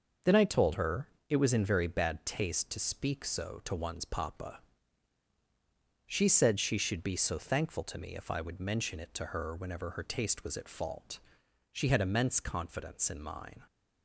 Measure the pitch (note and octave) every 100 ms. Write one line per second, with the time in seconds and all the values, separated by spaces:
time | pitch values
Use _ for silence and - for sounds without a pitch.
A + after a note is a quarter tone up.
0 | _ _ - G#3 G#3 - F2 D#2+ E2+ F#2
1 | - _ _ C#3+ C3+ A#2+ G2 F#2+ F2 F2+
2 | E2 D#2+ - - F#2 - - - - -
3 | C#3 C#3+ - - E2 - - F2 E2+ E2
4 | E2 - D2+ - - - _ _ _ _
5 | _ _ _ _ _ _ _ _ _ _
6 | _ - G3 - B2 G2+ - G#2 - F#2
7 | G2 F2 - F2 - C3+ D#3+ - E2 -
8 | E2+ F2 - E2+ E2 F2+ F#2 A2 - E2
9 | E2 - D#2 E2+ D#2 E2+ F#2 F2+ E2+ -
10 | E2 - G#2+ - - - - - D#2+ -
11 | _ - - _ _ _ _ - C3+ B2+
12 | F#2+ G#2+ B2+ - - F2 D#2+ - D#2 -
13 | - D2+ D2+ - - - - _ _ _